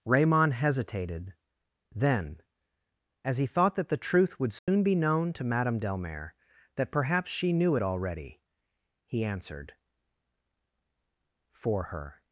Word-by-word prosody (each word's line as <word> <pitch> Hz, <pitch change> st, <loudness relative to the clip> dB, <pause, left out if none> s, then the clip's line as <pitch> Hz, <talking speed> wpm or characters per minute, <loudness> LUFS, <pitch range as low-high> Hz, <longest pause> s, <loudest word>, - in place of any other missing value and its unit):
Raymon 160 Hz, +6 st, +5 dB
hesitated; 100 Hz, -, -2 dB, 0.6 s
then, 95 Hz, -, 0 dB, 0.8 s
as 130 Hz, -1 st, -1 dB
he 140 Hz, -, +2 dB
thought 180 Hz, +8 st, +3 dB
that 190 Hz, -5 st, -3 dB
the 155 Hz, -, -1 dB
truth 180 Hz, 0 st, +3 dB
would 130 Hz, -4 st, -1 dB
soon 180 Hz, -, +1 dB
be 195 Hz, -1 st, +3 dB
known 160 Hz, 0 st, +2 dB
to 140 Hz, -, -7 dB
Madame 120 Hz, -1 st, 0 dB
Delmare, 90 Hz, -7 st, -6 dB, 0.5 s
that 135 Hz, -, -2 dB
perhaps 170 Hz, +6 st, +1 dB
she 180 Hz, -1 st, 0 dB
knew 170 Hz, -3 st, +3 dB
it 125 Hz, -, +1 dB
already, 90 Hz, -7 st, -5 dB, 0.7 s
he 115 Hz, -2 st, -2 dB
answered: 90 Hz, -8 st, -7 dB, 1.8 s
"For -, -, -3 dB
her." 70 Hz, -2 st, -11 dB
125 Hz, 125 wpm, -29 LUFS, -, 1.8 s, Raymon